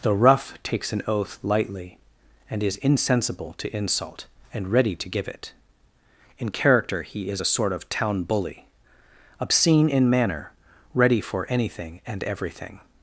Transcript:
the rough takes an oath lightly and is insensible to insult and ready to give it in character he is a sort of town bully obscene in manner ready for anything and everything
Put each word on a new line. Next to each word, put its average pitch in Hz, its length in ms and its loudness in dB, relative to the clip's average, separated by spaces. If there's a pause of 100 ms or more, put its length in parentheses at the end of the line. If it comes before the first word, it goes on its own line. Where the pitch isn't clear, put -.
the 107 120 2
rough 123 500 4
takes - 300 -4
an 107 140 -4
oath 107 360 -2
lightly 98 560 -2 (500)
and 104 140 -2
is 98 140 -2
insensible 123 800 0
to - 160 -6
insult 98 500 -6 (280)
and 98 140 -6
ready 110 280 2
to - 140 -10
give 98 180 -6
it - 260 -14 (840)
in 117 100 -4
character 107 540 2
he 98 260 -8
is 95 120 -6
a 90 60 -4
sort 104 280 0
of - 160 -8
town 104 340 -2
bully 90 460 -2 (720)
obscene 156 480 4
in 131 200 4
manner 113 440 0 (420)
ready 123 240 6
for 95 300 -4
anything 98 580 -4
and 104 160 -6
everything 92 560 -6 (240)